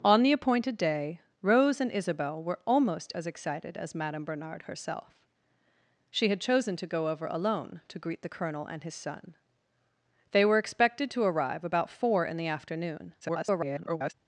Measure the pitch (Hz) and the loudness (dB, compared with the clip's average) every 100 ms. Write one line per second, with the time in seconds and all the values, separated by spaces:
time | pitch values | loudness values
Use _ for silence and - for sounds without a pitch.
0 | 202 214 262 285 262 240 247 226 160 151 | 8 8 8 4 4 2 0 0 0 0
1 | 147 170 _ _ 185 240 277 277 254 208 | -4 -8 _ _ 4 6 6 2 -2 0
2 | 185 151 143 156 165 175 - 269 240 156 | -2 -2 -4 -4 -4 -4 2 4 4 0
3 | - 180 165 - 170 147 - 165 160 165 | -6 -8 -8 -6 -6 -6 -8 -8 -8 -6
4 | 156 156 151 151 160 160 - - - - | -6 -6 -8 -8 -8 -12 -12 -10 -8 -10
5 | - _ _ _ _ _ _ _ _ _ | -12 _ _ _ _ _ _ _ _ _
6 | _ - 220 196 - 254 233 180 170 165 | _ 0 0 0 2 0 0 -6 -4 -2
7 | 160 156 160 165 208 196 - 170 _ - | -2 -2 -4 -2 -2 -2 -6 -14 _ -10
8 | 170 156 170 - 165 147 151 160 160 - | -8 -8 -10 -6 -6 -6 -10 -10 -12 -10
9 | 151 - - _ _ _ _ _ _ _ | -10 -10 -16 _ _ _ _ _ _ _
10 | _ _ _ 202 208 214 214 - 233 233 | _ _ _ 4 6 4 2 2 2 2
11 | 277 247 202 160 131 156 170 170 - - | -4 2 2 2 0 -2 0 0 0 -2
12 | 240 202 170 165 165 151 - 165 170 156 | 2 2 2 -2 -4 -4 -6 -6 -6 -8
13 | 175 _ - 165 160 185 143 143 165 165 | -14 _ -4 -2 0 0 0 -4 -4 -4
14 | 151 - | -4 -6